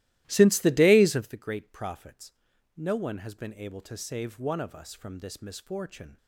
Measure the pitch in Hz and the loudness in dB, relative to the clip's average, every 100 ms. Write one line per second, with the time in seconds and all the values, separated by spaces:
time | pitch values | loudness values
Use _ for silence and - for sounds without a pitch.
0 | _ _ _ - 202 - 170 139 170 214 | _ _ _ 6 6 6 0 6 8 8
1 | 190 131 - 113 - 107 _ - 101 85 | 6 2 -6 -14 -10 -10 _ -10 -10 -10
2 | - _ - _ _ _ _ - 160 220 | -18 _ -20 _ _ _ _ -10 -6 -4
3 | 160 104 107 104 110 104 104 95 - 110 | -6 -8 -12 -12 -14 -10 -12 -12 -14 -14
4 | - 120 117 107 135 165 113 78 - - | -10 -8 -8 -8 -6 -6 -8 -14 -20 -16
5 | 101 92 95 - 104 98 _ 190 190 - | -14 -12 -14 -14 -16 -16 _ -12 -12 -16
6 | 82 69 | -20 -20